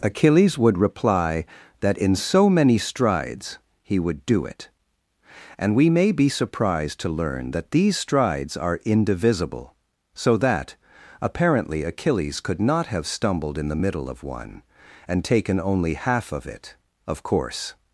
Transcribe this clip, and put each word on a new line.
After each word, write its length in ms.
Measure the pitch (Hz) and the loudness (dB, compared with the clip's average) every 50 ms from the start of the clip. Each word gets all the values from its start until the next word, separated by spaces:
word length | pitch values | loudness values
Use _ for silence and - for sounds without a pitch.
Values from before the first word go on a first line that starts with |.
| - | -2
Achilles 540 | 104 - - - 151 151 170 202 190 - | -2 0 4 4 6 6 6 6 4 4
would 220 | - 113 117 101 85 | 4 4 4 4 4
reply 640 | 104 98 - - - 117 98 90 85 80 80 82 80 _ - - - - _ _ | 2 0 0 0 0 2 2 2 0 0 -2 -2 -4 _ -14 -20 -20 -20 _ _
that 160 | - 98 98 | 0 0 0
in 180 | - - 95 95 | 2 2 2 2
so 340 | 87 - - - 190 202 202 | 2 0 2 4 4 6 6
many 280 | 185 165 147 127 117 | 6 6 6 6 4
strides 800 | 104 - - - - 127 110 95 80 67 60 58 - - - - - _ _ _ _ _ | 4 0 -6 -4 0 0 0 0 0 -2 -6 -10 -12 -12 -16 -16 -18 _ _ _ _ _
he 160 | _ 104 95 | _ -2 0
would 260 | 85 85 80 71 _ | 0 0 -4 -4 _
do 200 | - 120 92 67 | 0 0 0 0
it; 240 | - - - - - _ _ _ _ _ _ _ _ _ _ _ - - - - - - - | -4 -12 -14 -18 -20 _ _ _ _ _ _ _ _ _ _ _ -20 -20 -20 -20 -20 -10 -2
and 160 | 90 104 107 | -2 0 4
we 160 | 123 151 165 | 4 4 4
may 200 | 165 170 185 214 | 4 4 2 2
be 160 | 190 135 139 | 2 2 2
surprised 720 | 143 - - 127 - - - 117 98 87 78 76 73 - - | 2 2 -2 -4 -4 -2 -2 0 0 0 0 -2 -6 -6 -6
to 160 | - 90 80 | -6 -4 -2
learn 340 | 78 82 76 65 65 64 64 | -2 -2 -2 -4 -4 -6 -4
that 180 | 69 85 - _ | -6 -6 -6 _
these 300 | - 156 196 208 180 | 0 2 2 2 0
strides 600 | - - - 147 139 127 101 76 69 69 71 - | -2 -4 -2 0 0 2 0 -2 -4 -6 -8 -8
are 220 | - 87 87 87 82 _ | -6 -4 -4 -4 -2 _
indivisible, 920 | 113 107 110 104 101 98 87 104 117 113 82 85 - - 60 62 - _ _ _ _ _ _ _ _ _ | 2 2 4 4 2 0 2 2 2 2 2 -4 -6 -6 -12 -14 -16 _ _ _ _ _ _ _ _ _
so 220 | - - 131 117 | -2 2 2 2
that, 400 | 101 131 131 110 76 65 - - _ _ _ _ - - - - - | 4 2 0 0 -2 -4 -8 -16 _ _ _ _ -20 -20 -20 -10 -6
apparently, 600 | - - - - 170 175 151 117 85 - 78 78 | -6 -6 -2 0 2 2 2 2 0 -2 -4 -4
Achilles 560 | 71 85 - - - 165 135 95 76 73 73 - | -4 -6 -8 -4 -2 -2 0 0 -2 -4 -6 -8
could 220 | - - 92 80 | -6 -6 -2 0
not 260 | 104 127 156 170 165 | 0 0 0 0 -2
have 200 | - 110 85 76 - | -4 -4 -6 -4 -6
stumbled 500 | - - - 104 92 82 76 76 73 73 | -6 -2 -2 -2 0 -2 -4 -4 -6 -4
in 80 | 76 | -4
the 160 | 76 76 80 | -4 -2 -2
middle 260 | 90 98 90 80 67 | -2 -2 -2 -4 -8
of 160 | 65 67 - | -8 -10 -10
one, 380 | - 69 64 60 57 53 50 50 _ _ _ _ - - - - - | -10 -10 -10 -10 -12 -14 -16 -20 _ _ _ _ -20 -20 -20 -20 -8
and 160 | - 90 92 85 | -2 -2 -2 0
taken 380 | - 123 110 - - 95 95 | 2 2 2 2 0 -2 -2
only 320 | 82 98 98 92 85 82 78 | 0 0 0 0 0 -2 -4
half 400 | 69 - 127 123 120 - - - | -2 -2 -2 -2 -2 -2 -6 -8
of 120 | 71 - | -8 -8
it. 300 | - 57 - - - - _ _ _ _ _ _ | -10 -16 -16 -18 -20 -20 _ _ _ _ _ _
Of 160 | - 80 - _ | -8 -8 -8 _
course 520 | - 107 87 64 58 - - - - - _ _ _ | -2 -2 -2 -2 -4 -8 -10 -12 -12 -14 _ _ _